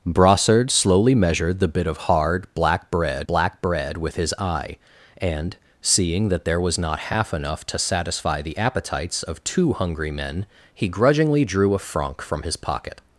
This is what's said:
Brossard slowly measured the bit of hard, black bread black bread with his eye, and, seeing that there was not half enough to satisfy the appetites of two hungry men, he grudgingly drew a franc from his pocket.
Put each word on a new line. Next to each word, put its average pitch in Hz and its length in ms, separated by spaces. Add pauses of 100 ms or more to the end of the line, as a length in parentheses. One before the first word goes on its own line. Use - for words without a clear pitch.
Brossard 98 640
slowly 101 420
measured 87 460
the 95 80
bit 85 180
of 82 120
hard, 85 580
black 82 340
bread 76 380
black 85 320
bread 76 360
with 80 200
his 82 220
eye, 87 380 (420)
and, 85 380 (260)
seeing 92 460
that 87 160
there 85 160
was 87 180
not 80 220
half - 340
enough 76 320
to - 120
satisfy 85 640
the 76 160
appetites 92 680
of - 200
two 175 300
hungry 80 380
men, 73 360 (280)
he 104 140
grudgingly 147 560
drew 98 300
a 98 40
franc 71 440
from 76 200
his 80 140
pocket. - 440 (180)